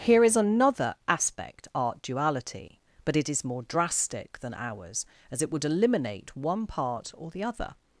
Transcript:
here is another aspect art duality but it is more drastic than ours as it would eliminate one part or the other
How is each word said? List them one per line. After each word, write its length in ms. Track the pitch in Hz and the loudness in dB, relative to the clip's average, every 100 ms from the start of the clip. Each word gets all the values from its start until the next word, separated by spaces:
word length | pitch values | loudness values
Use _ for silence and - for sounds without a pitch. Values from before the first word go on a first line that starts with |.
here 200 | - 233 | 6 8
is 120 | 233 | 8
another 600 | 226 208 226 254 254 120 - - | 6 4 4 4 2 -4 -2 0
aspect 600 | 170 - - - - - | 0 0 -4 -14 -16 -8
art 260 | 147 123 - | -2 -2 -4
duality 800 | - 131 151 135 - 95 92 _ _ - | -6 0 0 0 -6 -14 -16 _ _ -6
but 100 | - | 0
it 140 | 151 147 | 0 0
is 160 | 143 | -2
more 160 | 127 123 | -4 -8
drastic 760 | 120 160 170 - - 110 - - | -2 0 0 0 -2 -6 -12 -12
than 160 | 127 | -12
ours 500 | - 120 104 87 107 - _ _ | -8 -8 -10 -8 -8 -8 _ _
as 120 | 127 | -4
it 80 | 156 | -2
would 120 | 160 | -2
eliminate 720 | 151 165 240 220 120 98 - | 0 2 2 2 -2 -6 -12
one 300 | - 147 196 | -6 -4 -4
part 460 | 220 - 127 117 - | -4 -4 -4 -4 -10
or 140 | - 165 | -14 -12
the 140 | 185 | -8
other 320 | 226 226 - - _ _ | -8 -6 -10 -12 _ _